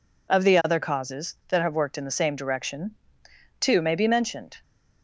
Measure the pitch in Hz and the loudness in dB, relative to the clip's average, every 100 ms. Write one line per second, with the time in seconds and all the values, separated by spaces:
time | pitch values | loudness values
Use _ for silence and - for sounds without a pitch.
0 | _ _ _ 190 190 180 160 165 - 143 | _ _ _ 4 6 6 4 0 0 -4
1 | 131 135 170 - _ 180 165 151 143 - | -4 -8 -10 -14 _ 0 0 0 -4 -4
2 | 139 - 156 143 135 131 - 139 196 - | -8 -2 -2 -2 -6 -6 -6 -8 -10 -10
3 | _ _ - - _ _ - 202 160 165 | _ _ -20 -20 _ _ 2 2 2 0
4 | 220 233 233 131 87 - _ _ _ _ | 2 2 -2 -8 -14 -20 _ _ _ _